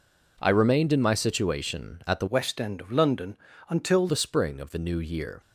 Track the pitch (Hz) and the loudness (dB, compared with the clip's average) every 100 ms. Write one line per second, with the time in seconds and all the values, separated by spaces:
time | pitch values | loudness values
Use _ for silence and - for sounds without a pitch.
0 | _ _ _ _ 98 101 113 139 156 143 | _ _ _ _ 2 6 6 4 2 2
1 | 110 107 117 - 95 73 71 78 55 87 | 2 2 0 0 -2 -2 -4 -8 -12 -12
2 | - 95 95 127 - - 110 98 92 127 | -6 -2 0 0 -2 -6 -6 -6 -2 2
3 | 156 123 92 104 - - - 170 - 185 | 2 2 -6 -12 -20 -20 -4 -4 2 2
4 | 185 151 - 156 85 69 69 82 85 85 | 2 -2 0 0 -2 -4 -8 -4 -2 -2
5 | 80 82 73 50 _ | -2 -6 -6 -10 _